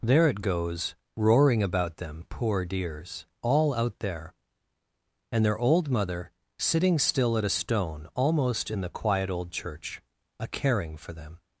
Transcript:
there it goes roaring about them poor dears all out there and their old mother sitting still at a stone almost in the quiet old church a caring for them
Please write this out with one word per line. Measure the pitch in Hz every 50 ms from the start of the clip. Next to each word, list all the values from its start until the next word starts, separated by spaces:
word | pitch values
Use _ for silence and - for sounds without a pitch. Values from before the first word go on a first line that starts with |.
| -
there | 110 131 156 170
it | 151 101 101
goes | 95 101 90 85 85 85 85 82 - - - _ _ _ _
roaring | 117 107 110 113 131 147 143 120 110
about | 104 92 95 90 90 85 80
them | - 87 78 76 80 80
poor | _ - - 123 110 104 95 90
dears | 87 95 95 90 85 76 76 82 - - - - _ _ _ -
all | 117 131 151 156 151 127
out | 113 117 120 - _
there | - 98 87 80 80 - _ _ _ _ _ _ _ _ _ _ _ _ _ _ _ _ _ _ _ _
and | - 113 110
their | 107 107 -
old | 120 123 156 180 160 147
mother | 131 107 101 90 90 87 87 - _ _ _ _ _
sitting | - - - - 165 175 185 175
still | 147 - - - 139 123 117 117
at | 110 104
a | 98
stone | - - - - 117 107 92 82 76 76 76 - _
almost | 123 131 151 165 156 135 127 120 - - -
in | 113 98
the | 95 87
quiet | - - - 107 98 95 95 90
old | 92 87 90 87
church | - - - 85 76 73 - - - - _ _ _ _ _ _ _ -
a | 113
caring | - - - - 139 123 104 85 78 78
for | 76 - - 82
them | 80 76 78 80 - _ _ _ _